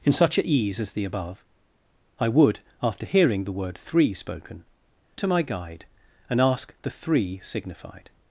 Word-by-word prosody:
In 140 - +5
such 165 0 +4
a - - +3
ease 115 - +1
as 105 -3 -4
the 105 - -3
above 95 -2 -7 0.8
I 115 - +1
would, 120 -2 +5 0.2
after 115 -4 -2
hearing 155 - +4
the 100 - -6
word 95 -2 -6
'three' 160 -10 +2
spoken, 90 -3 -10 0.5
to 195 - -2
my 175 -2 +3
guide 90 - -8 0.4
and 125 +1 +2
ask 130 -1 +1
the - - -4
three 100 - -1
signified. - - -9
110 Hz, 165 wpm, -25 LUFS, 95-150 Hz, 0.8 s, In